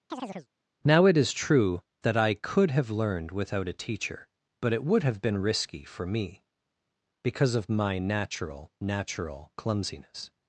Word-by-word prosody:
Now 160 +5 +9
it 195 - +8
is 140 -5 +5
true 100 - +3 0.2
that 115 -1 +1
I 110 -1 +4
could 195 - +2
have 135 -4 +1
learned 100 -7 -2
without 100 0 -4
a - - -4
teacher, - - -6 0.3
but 120 -2 0
it 115 - 0
would 215 +10 +3
have 110 -7 0
been 110 -4 0
risky 105 +3 -1
for 90 - -9
me, 100 -2 -5 0.8
because 125 0 +1
of 115 -6 -1
my 105 -4 0
natural 95 -7 -4
natural 90 -7 -5
clumsiness. 105 -4 -5
105 Hz, 150 wpm, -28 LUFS, 95-120 Hz, 0.8 s, Now